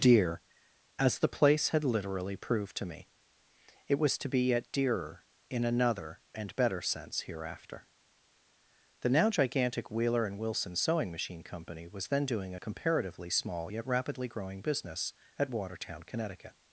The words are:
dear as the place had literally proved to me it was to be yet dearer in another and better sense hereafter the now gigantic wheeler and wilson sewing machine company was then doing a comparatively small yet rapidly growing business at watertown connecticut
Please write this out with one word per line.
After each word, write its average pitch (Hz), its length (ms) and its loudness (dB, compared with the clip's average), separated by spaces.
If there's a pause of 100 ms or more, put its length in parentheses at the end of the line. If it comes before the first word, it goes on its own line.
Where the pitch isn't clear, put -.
dear 98 400 8 (560)
as 131 220 4
the 147 80 4
place 147 420 4
had 156 140 2
literally 98 520 0
proved 104 420 -2
to 95 100 -4
me 82 200 -10 (800)
it 143 120 2
was 151 180 2
to - 120 -4
be 127 180 4
yet 120 240 2
dearer 101 540 0 (260)
in 120 120 0
another 120 600 2 (100)
and 104 220 -6
better 104 260 2
sense - 400 -6
hereafter - 680 -10 (1120)
the 127 80 2
now 160 200 6
gigantic 127 640 0
wheeler 117 340 2
and 98 140 -6
wilson 107 360 -4
sewing 143 360 0
machine 82 320 -6
company 82 440 -8
was 95 200 -8
then 143 180 2
doing 98 300 -2
a 90 60 -8
comparatively 104 720 -4
small 90 420 -4
yet 113 160 -6
rapidly 127 420 -2
growing 98 320 -6
business 107 540 -6 (240)
at 143 120 0
watertown 90 520 -6
connecticut 107 520 -8 (180)